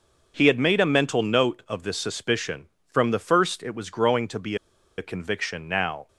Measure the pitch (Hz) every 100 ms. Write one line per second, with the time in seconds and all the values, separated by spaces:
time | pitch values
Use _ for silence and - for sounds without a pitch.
0 | _ _ _ - 143 127 151 202 175 139
1 | 139 123 107 117 127 - - 104 95 92
2 | 107 - - 117 - 73 73 _ _ 139
3 | 117 110 - 175 180 - 123 113 95 113
4 | 117 123 117 107 101 101 _ _ _ -
5 | - 95 82 101 - 85 80 95 90 73
6 | -